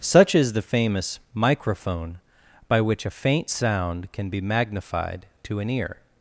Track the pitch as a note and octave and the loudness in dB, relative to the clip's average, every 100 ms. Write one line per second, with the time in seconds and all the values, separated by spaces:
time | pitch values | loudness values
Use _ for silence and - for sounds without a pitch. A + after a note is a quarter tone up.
0 | - E3+ G3 E3+ B2+ G#2+ - A#2+ A2+ G2 | 6 6 8 4 2 0 0 0 2 0
1 | - - _ G#2+ B2 D3 - G2 - F2 | -4 -12 _ 0 2 2 -2 -4 -4 -6
2 | E2 F2 _ _ _ - - A2+ A2 G#2+ | -6 -12 _ _ _ -20 0 2 2 -2
3 | G#2 - C3+ D3+ - - A#2 G2+ F2+ F2 | -4 -4 0 0 -2 -2 0 0 -2 -4
4 | F#2 - G2 G2 F#2+ A2+ A#2+ G2+ - E2+ | -8 -8 -6 -4 -2 -2 -2 -4 -4 -6
5 | E2+ F2+ - _ - G#2 G#2 B2+ G2+ - | -4 -10 -16 _ -8 -6 -4 -4 -4 -8
6 | _ _ | _ _